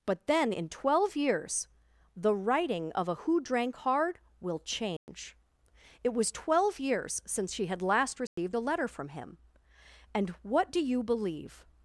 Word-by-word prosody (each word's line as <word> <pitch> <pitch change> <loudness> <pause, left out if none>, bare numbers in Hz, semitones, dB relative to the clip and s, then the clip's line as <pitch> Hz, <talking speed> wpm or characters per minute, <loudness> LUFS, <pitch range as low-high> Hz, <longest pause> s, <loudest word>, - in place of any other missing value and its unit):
But 195 -2 -2
then 300 -5 +4
in 170 -5 -4
twelve 315 - +2
years 285 - +1 0.5
the 210 +3 +3
writing 200 - +1
of 185 -1 -1
a 175 - 0
who 330 +1 +2
drank 250 -2 -1
hard 300 +7 +1 0.2
will 175 -3 -4
change. 180 0 -6 0.7
It 245 0 +1
was 225 -4 +2
twelve 350 +2 +2
years 270 -2 -1
since 190 -5 -2
she 205 - -1
had 185 0 -4
last 220 +8 +3
received 185 -5 -4
a 235 - +2
letter 290 +3 0
from 145 -10 -10
him. 145 +1 -13 0.8
"And 200 -3 0
what 300 - +2
do 350 - +1
you 250 -4 +1
believe?" 215 -9 -3
235 Hz, 160 wpm, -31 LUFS, 185-285 Hz, 0.8 s, then